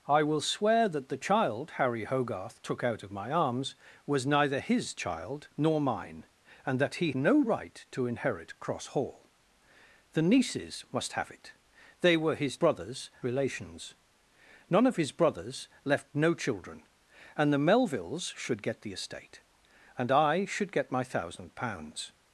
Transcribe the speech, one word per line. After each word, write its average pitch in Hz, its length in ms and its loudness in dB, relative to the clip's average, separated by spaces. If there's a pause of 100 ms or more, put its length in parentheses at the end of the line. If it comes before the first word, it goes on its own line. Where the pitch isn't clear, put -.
I 151 180 4
will 151 180 2
swear 220 480 2
that 147 200 -6
the 147 80 -4
child 151 540 0
Harry 120 340 0
Hogarth 117 580 -4
took - 200 -4
out 117 200 -2
of 101 80 -14
my 101 200 -6
arms 135 440 0 (320)
was 143 180 0
neither 143 340 2
his 220 360 0
child 92 600 -8
nor 156 240 2
mine, 87 460 -4 (400)
and 131 140 0
that 135 160 2
he 170 180 0
no 180 280 4
right 170 500 -4
to 127 140 -2
inherit 113 540 -4
Cross - 280 -8
Hall. - 400 -6 (840)
The 160 100 2
nieces 165 680 2
must - 200 -4
have - 180 -4
it; - 240 -20 (460)
they 175 180 6
were 156 160 2
his 135 260 -4
brothers 123 560 0 (140)
relations. 120 720 -4 (760)
None 214 160 6
of 233 100 2
his 156 160 -2
brothers 120 560 -2 (160)
left 139 300 0
no 160 200 4
children, 85 520 -6 (500)
and 147 160 4
the 143 140 2
Melvilles 160 720 2
should 110 240 -4
get 113 180 -4
the 101 140 -10
estate, - 480 -12 (560)
and 123 140 0
I 156 340 4
should - 260 -4
get 143 200 0
my 127 120 0
thousand 90 520 -8
pounds." 87 580 -8 (200)